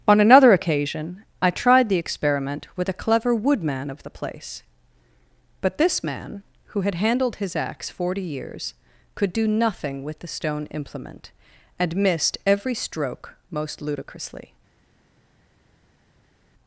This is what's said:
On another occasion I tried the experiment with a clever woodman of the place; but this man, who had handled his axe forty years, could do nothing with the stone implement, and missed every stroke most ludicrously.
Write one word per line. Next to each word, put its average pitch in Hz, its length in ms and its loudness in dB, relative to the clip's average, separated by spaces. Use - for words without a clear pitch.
On 208 120 6
another 247 320 10
occasion 160 720 0
I 180 100 4
tried 247 380 4
the 196 80 2
experiment 143 760 -2
with 180 140 -2
a 185 40 -4
clever 226 420 0
woodman 165 540 0
of 139 140 -10
the - 60 -12
place; - 540 -10
but 185 160 -2
this 349 260 2
man, 143 400 -8
who 202 160 -4
had 190 120 -2
handled 226 420 0
his 190 200 -6
axe - 340 -6
forty 185 320 -4
years, 143 520 -8
could 190 180 -2
do 220 160 0
nothing 196 560 -2
with 151 160 -8
the 165 80 -12
stone 151 380 -4
implement, - 680 -10
and 170 180 -2
missed 190 500 0
every 202 280 2
stroke - 600 -6
most 151 300 -6
ludicrously. - 760 -8